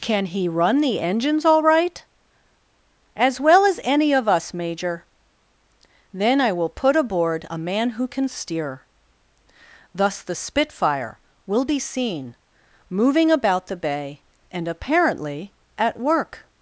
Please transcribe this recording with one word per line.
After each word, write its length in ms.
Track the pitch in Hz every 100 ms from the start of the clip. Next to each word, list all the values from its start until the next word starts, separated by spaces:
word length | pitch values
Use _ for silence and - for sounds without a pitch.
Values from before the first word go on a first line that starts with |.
"Can 240 | - 208
he 240 | 190 190 180
run 320 | 165 175 269
the 180 | 294 190
engines 460 | 170 214 269 302
all 160 | 320 311
right?" 420 | 311 320 349 - _ _ _ _ _ _ _ _ _ _ _ -
"As 240 | 254 254
well 260 | 294 359 403
as 140 | 359
any 300 | - 294 302
of 140 | 269 214
us, 260 | 170 -
Major." 520 | 175 170 165 175 170 _ _ _ _ _ _ _ _ _ _ _
"Then 260 | 185 214 277
I 120 | 247
will 180 | 175 165
put 260 | - 262 302
aboard 500 | 247 185 165 160 -
a 80 | 165
man 340 | 165 202 240
who 160 | 220 254
can 200 | - 269
steer. 560 | - - 165 147 131 _ _ _ _ _ _ _ _ - - _
Thus 280 | 175 196 -
the 140 | - -
'Spitfire' 840 | - 285 302 - 160 143 113 - _ _ -
will 200 | 214 269
be 140 | 285
seen 560 | - 254 240 160 127 117 _ _ _ _ _
moving 420 | 185 254 294 320
about 360 | 320 226 185 -
the 80 | 180
bay, 460 | 156 143 143 147 _ _ _
and 160 | 180 170
apparently 840 | 165 - 330 320 - 151 143 202 _ _ -
at 220 | 226 -
work. 480 | 262 320 - - _ _